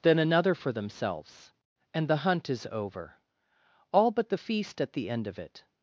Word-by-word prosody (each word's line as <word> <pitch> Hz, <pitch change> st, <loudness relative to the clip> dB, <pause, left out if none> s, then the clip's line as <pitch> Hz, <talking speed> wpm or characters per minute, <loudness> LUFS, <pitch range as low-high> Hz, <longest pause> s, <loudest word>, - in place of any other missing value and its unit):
Then 165 Hz, -1 st, +8 dB
another 170 Hz, +3 st, +5 dB
for 140 Hz, -, -3 dB
themselves, 105 Hz, -4 st, -7 dB, 0.4 s
and 160 Hz, -1 st, 0 dB
the 155 Hz, 0 st, +4 dB
hunt 180 Hz, -1 st, +1 dB
is 125 Hz, -6 st, -3 dB
over, 105 Hz, -3 st, -7 dB, 0.8 s
all 210 Hz, +6 st, +7 dB
but 235 Hz, -3 st, -1 dB
the 195 Hz, -, +1 dB
feast 210 Hz, -3 st, -4 dB
at 140 Hz, -, -2 dB
the -, -, -4 dB
end 115 Hz, -3 st, -3 dB
of 100 Hz, -, -9 dB
it. -, -, -14 dB
160 Hz, 185 wpm, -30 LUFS, 120-185 Hz, 0.8 s, Then